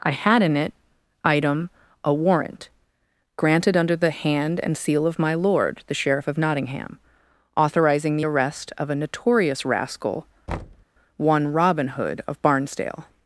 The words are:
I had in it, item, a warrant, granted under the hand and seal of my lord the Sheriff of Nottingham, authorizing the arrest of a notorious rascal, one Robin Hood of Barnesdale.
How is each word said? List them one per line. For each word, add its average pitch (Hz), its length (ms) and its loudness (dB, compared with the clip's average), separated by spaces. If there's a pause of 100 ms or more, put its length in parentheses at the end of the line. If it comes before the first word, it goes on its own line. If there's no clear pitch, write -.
I 160 80 0
had 214 300 2
in 156 160 2
it, 147 160 -2 (500)
item, 151 460 0 (340)
a 147 100 0
warrant, 160 560 0 (680)
granted 165 420 2
under 170 180 2
the 165 160 0
hand 151 500 -2
and 160 160 -2
seal 151 300 0
of 165 120 -2
my 160 160 0
lord 165 540 0
the 151 60 -6
Sheriff 143 340 -2
of 147 100 -4
Nottingham, 143 640 -4 (560)
authorizing 151 600 2
the 151 100 0
arrest 143 540 -2
of 147 140 -4
a 143 40 -2
notorious 151 720 0
rascal, - 600 -2 (880)
one 151 320 4
Robin 156 400 2
Hood 95 380 -6
of - 160 -8
Barnesdale. 143 640 0 (180)